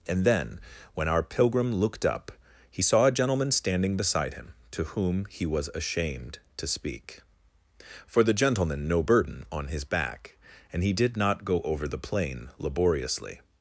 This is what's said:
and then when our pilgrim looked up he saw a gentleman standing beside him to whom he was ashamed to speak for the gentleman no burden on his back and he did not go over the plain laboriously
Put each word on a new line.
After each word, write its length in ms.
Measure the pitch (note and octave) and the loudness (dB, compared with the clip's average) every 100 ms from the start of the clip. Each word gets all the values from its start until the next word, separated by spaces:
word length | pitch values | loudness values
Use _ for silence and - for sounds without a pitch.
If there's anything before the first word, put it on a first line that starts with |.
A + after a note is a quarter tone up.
| - | 0
and 180 | F#2 | 2
then 340 | F#2+ F#2 A#1 - - - - | 4 4 0 -8 -16 -20 -10
when 140 | - D#2+ | -2 2
our 160 | E2 | 2
pilgrim 520 | D#2+ - A#2+ B2 B2 | 0 2 4 4 0
looked 300 | G2+ G#2 - | 2 0 2
up 260 | D#2 - - - _ - - | -2 -2 -10 -20 _ -20 -14
he 140 | - | -4
saw 240 | A2+ A2 | 2 6
a 60 | C3+ | 6
gentleman 400 | B2+ B2+ C3+ C#3 | 4 0 0 0
standing 460 | - G2+ F#2 F#2+ G2 | 0 0 2 2 0
beside 380 | G#2 D#2+ C2+ | 0 -2 -2
him 180 | - - - - | -6 -16 -20 -10
to 140 | - | -6
whom 400 | D#2+ - F#2 F2+ G2+ | -4 0 0 0 -4
he 180 | - E2 | -6 -2
was 220 | D2+ C#2 | -2 -2
ashamed 640 | D#2 - - E2 C2 B1 - _ - | -6 -4 -4 -4 -6 -12 -16 _ -10
to 100 | - | -6
speak 540 | - D2+ A#1+ - - _ _ _ _ _ _ - - | -6 -6 -8 -14 -20 _ _ _ _ _ _ -20 -20
for 180 | - A#2+ | 0 4
the 100 | A2 | 4
gentleman 540 | G2+ C#3 G#2+ E2+ C#2+ D2 | 4 2 2 0 0 0
no 160 | E2+ | 0
burden 440 | D2+ A#2 - B1 B1+ | 4 4 2 -8 -8
on 180 | D#2 C#2+ | -8 -6
his 160 | D#2 | -6
back 520 | C#2 E2+ C2 - - _ - - _ | -4 -4 -4 -8 -18 _ -20 -20 _
and 100 | F2 | -2
he 100 | G2 | 0
did 240 | F#2+ B2 A2+ | 2 0 2
not 280 | G2+ G2 | 0 0
go 160 | G2 F2 | 0 -2
over 240 | D2 D2+ D2 | 0 -4 -4
the 120 | C2+ | -6
plain 500 | - G#2 D2 B1 B1+ - | -4 -2 -2 -6 -12 -8
laboriously 840 | D2 D2 F2+ D2+ B1+ - G1+ - _ _ | -6 2 2 2 -2 -6 -8 -16 _ _